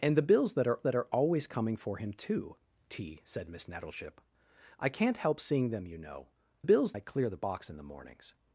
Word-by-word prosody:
And 150 +2 +4
the - - +9
bills 205 - +5
that 130 -3 +3
are 120 - +1
that 130 -3 +2
are 120 - 0
always 155 -1 +2
coming 110 -2 -2
for 100 -2 -6
him, 105 -2 -7
too - - -5 0.3
t" 80 -1 -10
said - - -5
Miss - - -3
Nettleship. - - -11 0.6
"I 135 - +1
can't 225 - +1
help 155 -2 +1
seeing 130 -4 +2
them, 100 -5 -5
you 85 -1 -13
know, 75 -4 -13 0.3
bills - - +5
I 100 - -6
clear 125 +4 -1
the 95 - -10
box 95 -2 -5
in 80 - -13
the 75 - -15
mornings. 70 -3 -15
115 Hz, 220 wpm, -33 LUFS, 90-145 Hz, 0.6 s, the